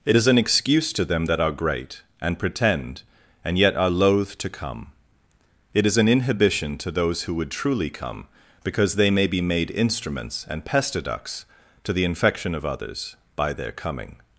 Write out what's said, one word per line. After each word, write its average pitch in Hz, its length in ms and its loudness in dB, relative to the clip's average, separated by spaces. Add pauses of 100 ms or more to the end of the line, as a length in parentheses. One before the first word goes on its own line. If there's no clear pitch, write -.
It 117 140 4
is 113 120 6
an 127 100 6
excuse 143 560 2
to 95 100 0
them 82 220 0
that 80 160 0
are 80 100 2
great, 71 520 -4 (180)
and 85 180 -4
pretend, 87 640 -2 (420)
and 85 140 -2
yet 98 180 6
are 90 140 2
loath 98 480 4
to - 100 -8
come; 58 440 -10 (840)
it 104 120 2
is 104 120 2
an 110 100 6
inhibition 104 720 2
to 87 140 -6
those 85 320 0
who 87 120 -4
would 80 160 -4
truly 110 380 -2
come, 53 380 -10 (360)
because 95 320 0
they 101 140 4
may 98 180 4
be 90 140 0
made 85 300 0
instruments, 73 760 -4
and 80 140 -8
pestiducts, - 800 -4 (400)
to 101 80 -4
the 90 140 2
infection 87 500 0
of 73 80 -6
others, - 540 -8 (180)
by 73 160 -2
their 67 220 -8
coming. - 480 -10 (160)